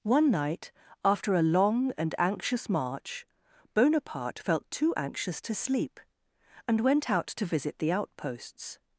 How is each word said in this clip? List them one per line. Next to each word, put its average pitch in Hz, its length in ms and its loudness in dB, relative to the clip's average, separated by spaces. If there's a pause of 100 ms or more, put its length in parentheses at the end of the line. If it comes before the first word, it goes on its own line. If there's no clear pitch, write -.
One 277 280 4
night, 151 400 -2 (340)
after 196 300 2
a 170 80 4
long 208 520 4
and 160 220 -2
anxious - 500 -2
march, 135 600 -4 (480)
Bonaparte 226 640 0
felt - 340 -2
too - 240 0
anxious - 460 -6
to 226 120 -6
sleep, 233 460 -2 (680)
and 226 120 2
went 277 300 2
out 185 180 2
to - 180 -4
visit 151 340 -2
the 156 120 0
outposts. - 880 -8 (180)